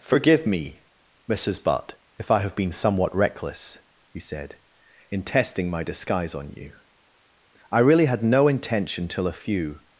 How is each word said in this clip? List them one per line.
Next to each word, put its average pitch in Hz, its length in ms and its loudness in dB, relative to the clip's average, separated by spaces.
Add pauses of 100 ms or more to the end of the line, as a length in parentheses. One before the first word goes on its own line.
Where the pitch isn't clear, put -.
"Forgive 151 460 4
me, 82 340 -4 (460)
Missus 104 320 0
Butt, - 360 -2 (220)
if - 140 -2
I 107 80 4
have 98 160 -4
been 92 160 0
somewhat 95 420 2
reckless," - 680 -2 (280)
he - 100 -16
said, - 380 -8 (540)
"in 95 140 -6
testing 107 440 0
my 85 140 -4
disguise 82 540 -2
on 71 160 -10
you. - 260 -16 (960)
I 110 60 2
really 156 260 6
had 127 180 0
no 127 240 4
intention 104 600 -2
till 92 180 -4
a 87 60 -2
few 82 480 -6 (200)